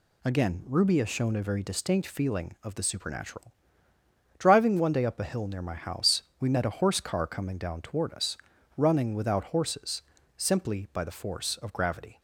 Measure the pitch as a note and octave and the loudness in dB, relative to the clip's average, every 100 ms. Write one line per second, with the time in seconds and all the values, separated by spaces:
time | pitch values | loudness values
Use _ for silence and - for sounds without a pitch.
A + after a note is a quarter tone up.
0 | _ _ C3 C3 G#2+ F2 - C#3+ G3 E3 | _ _ -2 2 0 -2 -2 2 4 4
1 | A2 - A#2 G#2+ G2+ G2+ G2 F#2+ - F#3+ | 2 0 0 0 0 -2 -2 -4 0 0
2 | - - C#3 G2 F2 F#2+ A2 G2+ - G2 | 0 -4 -2 -2 -6 -10 -10 -4 -4 -4
3 | - C2 - - - _ _ _ _ _ | -8 -8 -10 -14 -20 _ _ _ _ _
4 | _ _ _ _ F#3 G#3+ A3+ F#3 E3 C#3+ | _ _ _ _ 8 10 8 4 2 2
5 | B2 - G#2 B2 G2+ F#2+ F2 D#2+ - F2+ | 0 -2 -6 -4 -4 -6 -6 -8 -8 -2
6 | - - _ _ C3 C3 A2+ - F#3+ F#3 | -2 -2 _ _ 0 2 0 2 0 0
7 | - F#2 D#2+ - F#2+ F#2 F2 D#2+ - D3+ | -2 -2 -2 -4 -6 -6 -6 -8 -6 -4
8 | C#3+ - - - _ _ _ - D3+ D#3+ | -4 -4 -8 -8 _ _ _ 2 4 4
9 | A#2 G#2+ A2 G2 - E3 D#3 - - - | 0 -2 0 0 0 -2 -2 -6 -8 -10
10 | _ _ _ - - F#3+ - G2+ G2 F#2 | _ _ _ -8 0 0 0 -6 -4 -4
11 | E2+ - G#2 F2+ - - G2+ - F2 E2 | -4 -6 -8 -6 -6 -6 -8 -2 -2 -2
12 | - - | -12 -18